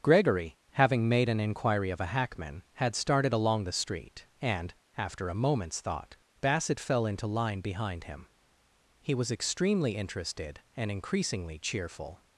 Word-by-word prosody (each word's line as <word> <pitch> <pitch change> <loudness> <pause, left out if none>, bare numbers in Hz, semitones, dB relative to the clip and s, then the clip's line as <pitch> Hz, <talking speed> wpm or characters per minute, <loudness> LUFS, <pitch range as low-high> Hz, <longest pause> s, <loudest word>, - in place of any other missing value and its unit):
Gregory, 95 - +6 0.2
having 130 -4 +5
made 120 +1 +5
an 110 -2 +2
inquiry 105 -2 +1
of 90 - -5
a 95 - -1
hackman, 90 - -3
had 125 -5 0
started 140 0 +3
along 110 -2 +3
the 90 - -5
street, - - -3 0.2
and, 85 +1 -1 0.2
after 95 -2 -4
a 85 - -5
moment's 115 - +1
thought, - - -6 0.3
Bassett 150 +2 +2
fell 120 -5 +1
into 105 +1 -3
line 110 -2 -1
behind 95 -4 -5
him. - - -13 0.7
He 145 - -1
was 125 -2 0
extremely 160 - +2
interested 100 -4 -6 0.2
and 110 -2 -2
increasingly 95 - -2
cheerful. - - -5
110 Hz, 150 wpm, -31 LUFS, 95-130 Hz, 0.7 s, Gregory